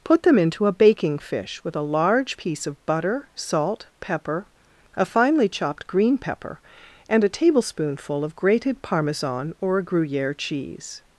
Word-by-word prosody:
Put 330 Hz, +1 st, +4 dB
them 340 Hz, -8 st, +7 dB
into 170 Hz, +3 st, +2 dB
a 205 Hz, -, +4 dB
baking 190 Hz, -7 st, +4 dB
fish -, -, -7 dB
with 165 Hz, -, -7 dB
a 150 Hz, -, -2 dB
large 170 Hz, -, +1 dB
piece 155 Hz, -5 st, -5 dB
of 145 Hz, -2 st, -9 dB
butter, 180 Hz, -, -2 dB
salt, -, -, -3 dB
pepper, -, -, -5 dB, 0.5 s
a 190 Hz, -, +2 dB
finely 240 Hz, +3 st, +4 dB
chopped 145 Hz, -4 st, -5 dB
green 220 Hz, +9 st, +3 dB
pepper -, -, -9 dB, 0.5 s
and 220 Hz, -1 st, +4 dB
a 200 Hz, -, +5 dB
tablespoonful 160 Hz, -, 0 dB
of 150 Hz, +2 st, -6 dB
grated 235 Hz, +7 st, +1 dB
Parmesan 150 Hz, -, -3 dB
or 190 Hz, 0 st, 0 dB
Gruyere 150 Hz, -7 st, -1 dB
cheese. 145 Hz, -, -8 dB
180 Hz, 150 wpm, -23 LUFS, 150-225 Hz, 0.5 s, them